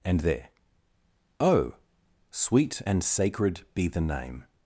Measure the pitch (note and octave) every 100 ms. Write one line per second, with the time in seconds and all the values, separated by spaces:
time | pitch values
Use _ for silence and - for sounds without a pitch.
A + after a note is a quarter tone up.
0 | F#2 F2+ E2 B1+ - _ _ _ _ _
1 | _ _ _ _ E3+ C#3+ A#1+ - _ _
2 | _ _ _ - - B2 D3+ - G2 F#2+
3 | - - G2 G2+ G2+ E2+ - - F2+ F2
4 | D#2+ C#2 B1+ B1 - _